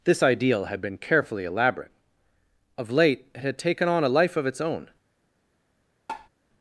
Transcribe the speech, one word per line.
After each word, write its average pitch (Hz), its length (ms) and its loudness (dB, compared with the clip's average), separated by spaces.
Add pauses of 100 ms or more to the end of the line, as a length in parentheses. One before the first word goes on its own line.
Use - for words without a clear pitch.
This 170 200 4
ideal 123 420 2
had 98 160 -8
been 98 160 -8
carefully 131 460 0
elaborate. 92 480 0 (840)
Of 117 140 -8
late 135 440 2
it 123 60 -14
had 135 160 -4
taken 175 300 -2
on 170 160 0
a 135 60 0
life 165 280 2
of 147 80 -2
its 131 160 -4
own. 147 300 -6 (1700)